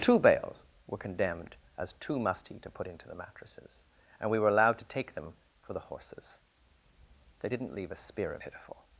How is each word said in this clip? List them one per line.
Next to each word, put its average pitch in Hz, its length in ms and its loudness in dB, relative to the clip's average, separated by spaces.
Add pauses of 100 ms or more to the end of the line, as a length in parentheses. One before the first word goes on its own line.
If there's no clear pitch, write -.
Two 240 160 8
bales - 460 6 (240)
were 104 100 -6
condemned 90 600 -4 (200)
as - 160 -8
too - 240 -6
musty 101 460 -2
to - 80 -14
put - 160 -8
into 85 200 -14
the - 60 -14
mattresses, - 720 -16 (340)
and 107 120 -2
we 110 80 2
were 107 100 6
allowed 110 300 6
to 113 60 -12
take - 280 -8
them 80 200 -10 (280)
for - 120 -12
the 85 60 -4
horses. - 600 -14 (1000)
They - 80 -4
didn't 113 260 -4
leave 90 180 -6
a - 40 -8
spear - 360 -4
of 71 100 -10
pitiful? - 460 -16 (160)